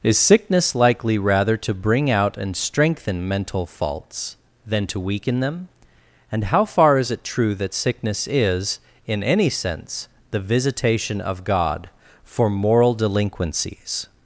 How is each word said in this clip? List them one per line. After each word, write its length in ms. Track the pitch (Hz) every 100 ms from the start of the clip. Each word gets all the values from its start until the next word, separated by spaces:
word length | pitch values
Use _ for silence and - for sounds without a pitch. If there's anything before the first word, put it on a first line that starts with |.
Is 140 | 113 110
sickness 560 | - 226 - 180 -
likely 460 | 123 120 120 113 110
rather 380 | 98 98 101 110
to 160 | -
bring 340 | 95 104 120 143
out 260 | 107 101
and 220 | 107 98 92
strengthen 720 | - - 156 156 - 90 92
mental 400 | 98 101 95 87
faults 680 | - 76 73 - - - - _ _
than 220 | 107 107 98
to 120 | 101
weaken 420 | 92 101 - 123
them? 260 | 131 170 180 _ - _ _ _ _
And 140 | 110
how 200 | 107 170
far 320 | 214 - 156 135
is 140 | 123
it 120 | 117
true 300 | - - 113
that 180 | 98 95
sickness 540 | - 131 - 110 104 -
is, 520 | 139 104 92 98 - _ _
in 180 | - 104
any 260 | 101 190 170
sense, 580 | - 92 82 - - - _ _
the 80 | 107
visitation 840 | 95 120 135 - 120 113 - 104
of 220 | 90 92
God 460 | 95 95 82 82 - _ - -
for 240 | - - 113
moral 460 | 101 104 117 123
delinquencies? 1120 | 110 107 101 104 - 85 - - - - - - _